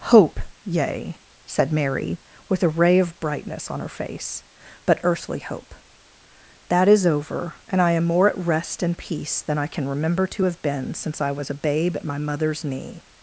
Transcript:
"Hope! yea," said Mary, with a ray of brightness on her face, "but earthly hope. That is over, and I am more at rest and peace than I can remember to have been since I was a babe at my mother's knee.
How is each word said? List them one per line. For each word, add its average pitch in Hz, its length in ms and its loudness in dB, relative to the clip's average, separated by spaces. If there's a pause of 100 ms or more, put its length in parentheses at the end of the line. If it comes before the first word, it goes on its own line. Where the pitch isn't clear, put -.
"Hope! 202 340 6 (260)
yea," 165 540 -4 (260)
said - 260 0
Mary, 151 480 0 (300)
with 185 140 2
a 175 60 4
ray 170 300 4
of 170 200 -2
brightness - 500 -6
on 139 100 -6
her - 80 -6
face, - 560 -10 (420)
"but 180 180 2
earthly 170 360 -2
hope. - 360 -12 (960)
That 180 180 4
is 202 180 6
over, 156 500 0 (120)
and 185 140 2
I 175 100 4
am 170 140 2
more 175 240 4
at - 80 -2
rest 170 440 -2
and 175 160 0
peace - 440 -6
than 151 160 -2
I 143 100 -2
can 131 200 -6
remember 160 400 0
to - 180 -2
have 180 180 -2
been 139 320 -4
since - 280 -6
I 143 100 -2
was 143 180 -6
a 139 60 -4
babe 160 420 -2
at - 80 -8
my 147 120 -4
mother's 151 460 -2
knee. 139 400 -8 (200)